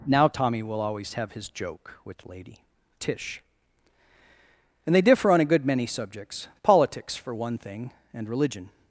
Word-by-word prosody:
Now 140 Hz, +3 st, +6 dB
Tommy 120 Hz, -6 st, -2 dB
will 110 Hz, 0 st, -5 dB
always 105 Hz, -3 st, -6 dB
have -, -, -7 dB
his -, -, -10 dB
joke -, -, -12 dB
witH -, -, -17 dB
lady 90 Hz, 0 st, -18 dB, 0.4 s
Tish, -, -, -6 dB, 1.4 s
and 165 Hz, -, +3 dB
they 185 Hz, -, +8 dB
differ 230 Hz, -3 st, +6 dB
on 175 Hz, -, +7 dB
a 155 Hz, -, +4 dB
good 160 Hz, 0 st, +3 dB
many 130 Hz, -3 st, 0 dB
subjects, 105 Hz, -2 st, -9 dB, 0.2 s
politics, -, -, +4 dB
for 125 Hz, -2 st, -9 dB
one 115 Hz, +1 st, -6 dB
thing, 110 Hz, +6 st, -12 dB, 0.2 s
and 110 Hz, -2 st, -10 dB
religion. 115 Hz, -6 st, -3 dB
120 Hz, 160 wpm, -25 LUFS, 105-145 Hz, 1.4 s, they